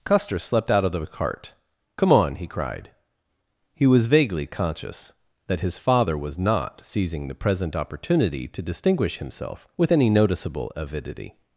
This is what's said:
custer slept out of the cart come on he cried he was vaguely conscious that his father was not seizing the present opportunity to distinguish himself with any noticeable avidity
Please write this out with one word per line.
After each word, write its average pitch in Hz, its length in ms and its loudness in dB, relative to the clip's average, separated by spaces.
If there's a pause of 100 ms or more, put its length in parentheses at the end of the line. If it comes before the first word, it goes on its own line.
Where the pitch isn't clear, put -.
custer 185 360 0
slept - 320 -2
out 101 140 2
of 90 60 0
the 82 140 -4
cart - 480 -6 (440)
come 190 160 4
on 82 220 4
he 85 120 -10
cried 62 440 -8 (800)
he - 120 2
was 127 220 6
vaguely 113 380 2
conscious - 680 -6 (340)
that 90 140 -2
his 90 180 -2
father 117 380 2
was 73 220 -6
not 92 460 -2
seizing 82 420 -4
the 67 80 -8
present 92 400 -2
opportunity 76 720 -2
to - 160 -10
distinguish 90 560 -2
himself - 480 -10 (100)
with 175 160 2
any 143 200 4
noticeable 87 640 2
avidity 69 640 -8 (180)